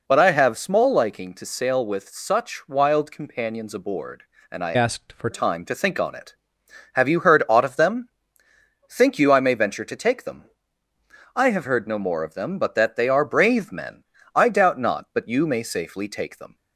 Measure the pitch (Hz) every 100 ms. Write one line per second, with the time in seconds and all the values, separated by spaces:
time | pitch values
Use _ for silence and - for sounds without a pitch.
0 | _ 135 185 147 131 110 - 196 269 196
1 | 110 - 92 90 - - 127 131 110 101
2 | - - - 208 233 - - 139 143 151
3 | 147 - 147 - 113 113 107 104 92 92
4 | 64 64 _ _ _ 87 85 120 117 -
5 | _ - 117 - 110 85 87 127 196 165
6 | 80 - - _ _ _ _ - _ -
7 | 127 165 175 151 - 113 131 - 165 240
8 | 240 _ _ _ _ _ _ _ _ -
9 | 269 262 139 135 131 117 104 - 107 -
10 | 226 254 - 69 _ _ _ _ _ _
11 | _ - _ - 262 190 139 123 104 107
12 | 92 82 80 92 113 190 107 - 113 -
13 | 123 139 143 131 202 247 175 87 64 52
14 | _ _ _ 147 233 202 185 131 117 76
15 | - 117 110 123 160 117 117 92 82 95
16 | 104 - 85 - - _ _